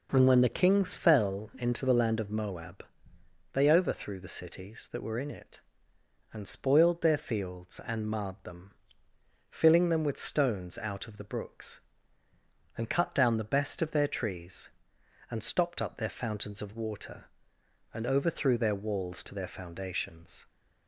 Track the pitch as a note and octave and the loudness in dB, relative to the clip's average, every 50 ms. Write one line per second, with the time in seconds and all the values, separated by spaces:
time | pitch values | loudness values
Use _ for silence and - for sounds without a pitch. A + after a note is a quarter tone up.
0 | _ - - C3 C3 C3 B2+ B2 B2 B2 - - - F#3 G3 G3+ F#3+ - - - | _ 2 4 6 8 8 8 8 6 4 4 4 4 4 4 4 2 0 -4 2
1 | - F3+ D#3 B2 G#2+ G2 F#2+ G2+ G#2+ - - - B2 A#2+ A#2+ - C3 C3 B2 A#2+ | 4 6 6 6 4 2 0 -4 -6 -10 -8 -4 -2 -2 0 0 2 4 4 4
2 | A#2 A2+ A2+ A2 G#2+ G2+ G#2+ G#2+ G#2+ G#2 F#2 E2+ E2 E2+ - _ - _ _ _ | 4 2 2 0 -2 -2 -2 -2 -2 -2 -4 -6 -8 -10 -12 _ -20 _ _ _
3 | - - - - - - - - _ - - C#3 C#3+ D3 D#3 F3+ F3+ D#3 A#2 - | -20 -20 -20 -20 -20 -20 -20 -20 _ -6 0 2 4 6 6 4 4 0 -4 -4
4 | - - G2 F#2 F#2+ - - - - G#2+ - - F#2 G2+ A2+ - - - - B2 | -6 -8 -8 -8 -8 -8 -8 -8 -8 -10 -10 -10 -12 -12 -10 -12 -12 -8 -8 -6
5 | A2+ A2+ A2 A#2+ C#3+ D3 A2+ F#2 - _ - - _ _ _ _ _ _ _ _ | -6 -4 -4 -4 -4 -4 -8 -10 -12 _ -20 -20 _ _ _ _ _ _ _ _
6 | _ _ _ _ _ _ - A2+ G2+ - - - - C3+ C#3 D#3 E3+ E3+ F3 E3+ | _ _ _ _ _ _ -10 -8 -8 -8 -12 -4 0 4 6 6 6 4 2 2
7 | - E3 D#3 C#3+ - - A2+ G#2 F#2+ F2+ F#2 F2+ F2 _ - - A2 A#2+ A#2 A2 | 2 2 2 0 -2 -2 -2 -2 -2 -4 -6 -10 -12 _ -12 -10 -6 -4 -4 -2
8 | G#2+ G#2+ G#2+ G#2+ G#2 F#2+ F#2+ - _ F2+ F2 F2 F#2 G2+ _ _ _ _ _ _ | -2 -2 -2 -2 -2 -4 -6 -8 _ -12 -12 -12 -14 -18 _ _ _ _ _ _
9 | _ _ _ _ _ _ _ _ _ _ - - - D#3+ D#3+ E3+ F3+ E3+ E3 D#3+ | _ _ _ _ _ _ _ _ _ _ -4 4 6 6 6 6 4 2 2 0
10 | D#3 D3 C#3 - - - - D3+ C#3+ B2+ G#2+ F#2+ F2+ F2 - - - G#2+ G2+ G2 | 0 -2 -2 -4 -6 -2 2 2 2 2 2 -2 -4 -8 -8 -6 -6 -6 -6 -6
11 | - - G#2 G2+ G2 - A#2+ A#2 F2+ - _ _ - - - - _ _ _ _ | -8 -10 -10 -12 -8 -6 -4 -6 -6 -6 _ _ -12 -12 -12 -14 _ _ _ _
12 | _ _ _ _ _ _ _ _ _ _ _ _ _ _ _ - A2+ - - - | _ _ _ _ _ _ _ _ _ _ _ _ _ _ _ -6 -6 -2 0 0
13 | F3 - - - C3 A#2+ A#2 A2 G#2+ - - C#3+ C#3+ - - - D#3 D3 - D3+ | 0 0 2 2 4 4 4 0 0 0 0 0 0 0 -2 -2 -2 0 2 0
14 | D3 C#3+ - - - G#2+ F#2 E2+ E2+ F2+ - - - - _ _ _ _ _ _ | 0 0 -2 -4 -4 -4 -4 -6 -10 -12 -14 -14 -14 -16 _ _ _ _ _ _
15 | _ _ _ _ - _ A#2+ A2 - - - - E3+ F3 - - A2+ - - - | _ _ _ _ -12 _ -6 -6 -6 -2 0 0 0 0 -2 -6 -6 -6 -4 -4
16 | A2+ G#2 - - - A2+ G#2+ G#2 - G#2 G2+ - G#2 G2+ G#2 A2+ A2+ A2 G#2 - | -6 -6 -4 -4 -4 -4 -4 -4 -6 -8 -6 -8 -8 -8 -6 -6 -6 -6 -6 -8
17 | - - - - - _ _ _ _ _ _ _ _ _ _ _ _ _ - A#2 | -10 -12 -12 -14 -16 _ _ _ _ _ _ _ _ _ _ _ _ _ -8 -6
18 | A2 C3 C3+ C#3+ C#3+ E3+ - - - C#3 B2 A2 A#2 G#2+ G#2 G2 G#2 G#2+ G#2 G2 | -2 0 0 2 2 0 -4 2 2 2 4 4 2 0 0 0 -2 -2 -2 -2
19 | F#2 F2+ F2 - - - G2+ G2+ F#2 F2 - - F#2 F2 E2+ F#2+ F#2+ F#2+ F2 - | -2 -4 -6 -6 -8 -6 -6 -6 -6 -6 -8 -10 -10 -10 -8 -6 -6 -6 -6 -6
20 | - - E2 D#2+ D#2 - - - - _ _ _ _ _ _ _ _ | -8 -8 -12 -18 -18 -16 -18 -18 -18 _ _ _ _ _ _ _ _